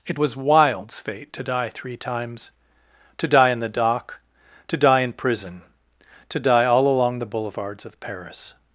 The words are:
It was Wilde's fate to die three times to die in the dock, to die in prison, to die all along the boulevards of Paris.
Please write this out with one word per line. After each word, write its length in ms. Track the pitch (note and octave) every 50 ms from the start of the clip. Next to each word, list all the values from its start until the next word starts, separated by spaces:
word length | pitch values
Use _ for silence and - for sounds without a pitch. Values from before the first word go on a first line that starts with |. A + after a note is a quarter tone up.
| _
It 120 | - -
was 200 | C#3 D3+ C3+ A#2+
Wilde's 640 | C3+ C3 C#3 D3+ D#3 D3+ C#3 A2 F#2 G#2 A2 - -
fate 320 | - - G2+ G#2 - _
to 100 | - -
die 300 | C3 B2+ B2+ B2 B2 A2 -
three 240 | - - B2+ B2
times 540 | A#2 - C3 B2 A#2+ A#2+ A#2+ A#2+ A#2 - - _ _ _ _ _ _ _ _ _ _ _ _ _
to 100 | - -
die 220 | D3 D3 C3+ B2+ B2+
in 120 | B2 A#2
the 80 | A#2 A2
dock, 500 | G#2+ A#2+ A#2 A2+ A#2 B2 - - - - _ _ _ _ _ _ - - _
to 100 | - -
die 220 | C#3+ C#3+ C#3 C3 C3
in 120 | B2+ B2
prison, 520 | A#2 - - B2+ A#2 G2+ F#2+ F2+ F2 F2+ - _ _ _ _ _ _ _ _ _ - - _ _
to 80 | -
die 280 | D3+ A#2+ C3 B2 A#2+ A#2+
all 200 | B2+ A#2+ B2+ C#3
along 320 | C#3 C3+ B2+ B2 B2 B2
the 80 | B2 A#2
boulevards 580 | G#2 A2 A2+ A2 G#2 - - G2+ G2+ G#2 G2 -
of 160 | A2 - _
Paris. 540 | - - G2+ F#2 F2 D#2+ - - - - - _ _ _